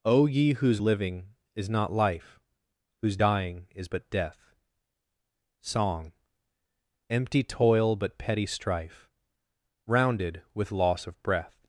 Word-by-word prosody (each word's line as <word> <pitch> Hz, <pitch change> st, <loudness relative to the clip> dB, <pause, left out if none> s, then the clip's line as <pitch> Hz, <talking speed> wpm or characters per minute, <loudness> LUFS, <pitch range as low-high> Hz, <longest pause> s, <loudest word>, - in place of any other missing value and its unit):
O 125 Hz, +6 st, +7 dB
ye 145 Hz, 0 st, +4 dB
whose 125 Hz, -5 st, +2 dB
living 100 Hz, -2 st, -1 dB, 0.2 s
is 100 Hz, -1 st, -5 dB
not 105 Hz, -1 st, 0 dB
Life, 105 Hz, -6 st, 0 dB, 0.6 s
Whose 105 Hz, -3 st, -1 dB
dying 95 Hz, -4 st, +1 dB
is 95 Hz, -2 st, -10 dB
but -, -, -7 dB
death, -, -, -5 dB, 1.1 s
Song, 85 Hz, -6 st, -2 dB, 1.0 s
empty 125 Hz, +4 st, +1 dB
toil 110 Hz, -2 st, +4 dB
but 100 Hz, -2 st, -5 dB
petty 105 Hz, -2 st, -1 dB
strife, 85 Hz, -4 st, -5 dB, 0.8 s
Rounded 110 Hz, -8 st, +2 dB
with 105 Hz, -1 st, -4 dB
loss 90 Hz, -2 st, +1 dB
of -, -, -14 dB
breath! -, -, -2 dB
105 Hz, 120 wpm, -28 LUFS, 90-115 Hz, 1.1 s, O